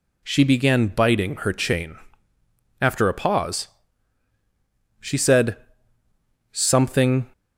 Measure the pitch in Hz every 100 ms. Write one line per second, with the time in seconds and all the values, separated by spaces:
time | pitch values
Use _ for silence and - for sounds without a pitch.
0 | _ _ - - 139 127 135 127 110 104
1 | 113 113 95 - 104 92 - 85 82 80
2 | - _ _ _ _ _ _ _ 131 -
3 | 104 - 180 190 82 90 - _ _ _
4 | _ _ _ _ _ _ _ _ _ _
5 | - 135 - 127 117 - - _ _ _
6 | _ _ _ _ _ - - 131 131 -
7 | 127 131 120 _ _